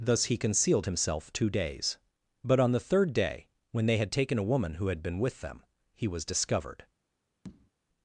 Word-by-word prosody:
Thus 120 -1 +3
he 120 - +1
concealed 110 - +3
himself 85 -5 -2
two 110 - +1
days; 75 -7 -2 0.4
but 130 0 +4
on 125 -1 +4
the 120 - +2
third 185 +2 +2
day, - - -1 0.2
when 115 -1 0
they 115 -1 +4
had 105 -4 -2
taken 135 -3 +1
a 100 +2 -2
woman 120 - 0
who 95 +4 -4
had 85 -4 -3
been 85 +1 -5
with 130 +2 -2
them, - - -12 0.3
he 115 - -4
was 85 -6 -5
discovered. - - -2
110 Hz, 185 wpm, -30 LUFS, 90-125 Hz, 0.4 s, but